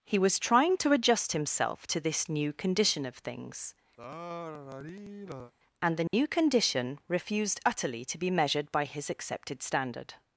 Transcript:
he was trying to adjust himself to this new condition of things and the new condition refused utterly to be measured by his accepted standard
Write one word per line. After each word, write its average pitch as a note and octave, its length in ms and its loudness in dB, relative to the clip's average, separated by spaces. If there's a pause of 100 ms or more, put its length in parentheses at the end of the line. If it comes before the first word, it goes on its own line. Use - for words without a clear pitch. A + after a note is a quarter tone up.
he - 140 0
was F#3+ 220 4
trying D#4 380 4
to C#4+ 160 2
adjust A#3+ 380 4
himself C#3+ 560 0
to - 120 -2
this D#3 280 -2
new D3 260 0
condition F#3 520 2
of B2 100 -8
things B2 600 -12 (2000)
and E3 160 2
the E3 60 0
new A#3+ 240 2
condition E3+ 800 2
refused G#3 580 -2
utterly B2 400 -2
to - 120 -8
be F3+ 140 0
measured D3 400 2
by D3 140 0
his C#3+ 240 -8
accepted - 540 -8
standard B2+ 520 -4 (220)